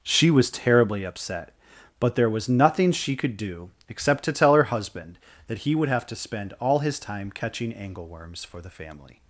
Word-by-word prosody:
She 160 +2 +5
was 130 -5 +5
terribly 115 -5 +2
upset. 90 -1 -9 0.5
But 120 0 0
there 120 -2 +3
was 110 +2 -4
nothing 155 +8 +4
she 140 -5 -2
could 130 -4 -4
do 90 -4 -10 0.2
except 145 0 -1
to 160 - -1
tell 145 -1 +6
her 150 0 +7
husband 100 -7 -8 0.3
that 115 - -7
he 150 - -1
would 155 -2 0
have 120 -1 -1
to 115 - -11
spend 100 -5 -9
all 135 +4 +2
his 145 -1 -3
time 100 -7 -10
catching 115 +2 -7
angleworms 85 -4 -13
for 85 - -17
the 95 - -17
family. 75 -6 -18
115 Hz, 195 wpm, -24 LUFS, 95-140 Hz, 0.5 s, her